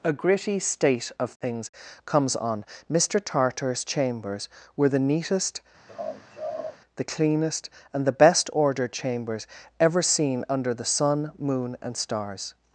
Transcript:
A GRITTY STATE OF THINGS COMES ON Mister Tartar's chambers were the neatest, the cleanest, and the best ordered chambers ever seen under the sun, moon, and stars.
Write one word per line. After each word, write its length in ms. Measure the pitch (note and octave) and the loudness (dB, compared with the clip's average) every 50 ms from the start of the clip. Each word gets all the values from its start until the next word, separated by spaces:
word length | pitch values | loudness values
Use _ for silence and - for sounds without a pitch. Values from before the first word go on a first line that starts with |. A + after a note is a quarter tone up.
| - | 0
A 100 | F3 D3+ | 0 -2
GRITTY 440 | C3 - F3+ G3 F#3+ - G#3 G3+ | 2 4 2 2 4 2 -2 -2
STATE 540 | F#3+ - - - _ - C#3+ C3 A#2 - - - - | -2 -2 -4 0 _ 4 4 4 2 -2 -10 -4 -4
OF 100 | B2+ A#2 | -6 -6
THINGS 400 | - _ - B2+ A#2 A#2 A2 - _ - - - - - _ | -4 _ -6 -6 -4 -6 -8 -10 _ -18 -20 -20 -20 -18 _
COMES 300 | - - D3 C#3 C3 - | 2 2 2 2 2 0
ON 300 | - - A#2 A2 G#2 G2 - - - - - | -2 -2 -2 -4 -4 -6 -12 -18 -20 -8 0
Mister 300 | D3 E3+ E3 - - G#3 | 0 0 0 2 0 -2
Tartar's 640 | - - - D3 B2+ B2+ - - C#3 B2+ B2 - - | -2 0 0 2 2 2 0 -2 -4 -4 -4 -4 -6
chambers 680 | - - D#3 C3+ B2+ A#2+ A2+ G#2 G2+ G2+ G#2 - - - - - - _ | -4 -2 0 0 0 -2 -4 -6 -6 -8 -8 -8 -14 -16 -20 -20 -12 _
were 140 | - C#3+ C#3 | 2 2 4
the 80 | C3+ | 4
neatest, 640 | C3+ C3+ C3+ D3 E3 D#3+ - F#3+ F#3 - - _ - _ _ _ - - - - - - - - - - - - - - - - - - - - - _ _ _ | 4 2 2 2 0 0 0 -2 -2 -2 -4 _ -10 _ _ _ -20 -20 -18 -12 -10 -8 -8 -8 -12 -16 -20 -14 -10 -10 -8 -8 -8 -8 -10 -12 -14 _ _ _
the 80 | - | -8
cleanest, 680 | B2+ - - - D#3 D#3 D3+ D#3 D#3+ D#3+ - - - - - - - - - | -8 -6 -2 0 2 2 2 2 0 -2 -2 -6 -10 -12 -20 -20 -20 -6 -4
and 120 | C#3+ C#3 | 0 0
the 60 | C#3 | 0
best 380 | B2+ - D3+ E3 F3 - - - | 6 8 8 8 8 6 -2 -2
ordered 400 | - D3+ D3+ C#3+ C3 C3+ B2+ A#2 | 0 2 2 2 2 0 -4 -4
chambers 540 | - - - C3 B2 A#2+ A#2 A2+ A2 G#2+ - _ - - - - _ _ | -4 -6 -4 -4 -4 -4 -4 -4 -6 -6 -8 _ -20 -20 -20 -20 _ _
ever 220 | E3 E3 D#3+ F3+ | 2 4 4 2
seen 420 | E3 - - - D#3 C#3 C3 B2 - - | 0 2 2 2 2 0 0 -2 -2 -2
under 240 | C#3 C3+ B2 B2 A#2 | -2 -2 0 -2 -2
the 120 | A#2 A#2 | -2 -4
sun, 440 | - - - D3+ C#3+ D3 D3 D3+ D3+ - - | -4 0 0 2 2 2 0 -2 -6 -8 -6
moon, 380 | D3 C#3 C3+ B2+ B2 B2 B2 - | -4 -2 -2 -2 -2 -4 -8 -8
and 160 | - B2 A#2 | -8 -8 -6
stars. 600 | - - - A#2+ G#2+ G#2 G2+ G2 F#2 - - - _ _ _ | -6 -6 -4 -4 -4 -4 -6 -8 -10 -12 -14 -14 _ _ _